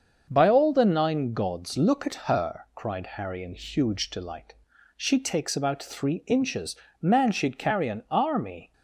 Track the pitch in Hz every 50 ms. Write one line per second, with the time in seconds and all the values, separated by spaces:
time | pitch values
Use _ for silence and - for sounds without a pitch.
0 | _ _ _ _ _ _ 131 139 156 196 233 269 302 311 277 277 240 208 165 156
1 | 156 160 160 151 139 120 117 110 104 92 87 85 90 - - 127 139 190 143 -
2 | - 147 - - - - 131 92 85 78 - - - _ _ - - 110 98 92
3 | 90 - - - 98 95 92 90 92 87 90 - - - - 156 139 110 101 92
4 | - - - 95 90 85 82 - - - - _ _ _ _ _ _ _ _ _
5 | - - 277 262 269 - - 160 143 - - 147 139 139 139 139 - - - -
6 | - 139 160 190 - - 247 262 262 - - 104 82 - - - - _ _ _
7 | - 170 226 269 269 233 185 - - 135 120 - - - 214 202 160 120 101 110
8 | - _ 143 196 269 320 311 226 120 95 87 85 - _ _ _